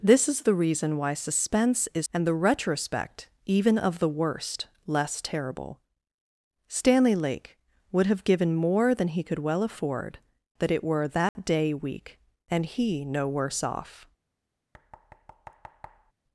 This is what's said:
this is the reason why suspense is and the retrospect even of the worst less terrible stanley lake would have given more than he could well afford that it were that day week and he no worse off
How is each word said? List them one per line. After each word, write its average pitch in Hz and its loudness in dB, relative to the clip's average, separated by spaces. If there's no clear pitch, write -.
this 220 6
is 285 -2
the 214 2
reason 160 0
why 143 -2
suspense - 0
is 156 -2
and 170 0
the 165 2
retrospect 160 -2
even 202 4
of 175 -2
the 170 2
worst 151 -4
less 147 -2
terrible 131 -8
stanley 254 4
lake 156 -4
would 190 4
have 202 0
given 175 4
more 202 2
than 175 0
he 165 -2
could 151 -4
well 156 -2
afford 131 -6
that 160 0
it - 0
were 156 0
that 170 -2
day 156 2
week 139 -8
and 170 0
he 170 -2
no 139 -2
worse 139 -4
off - -8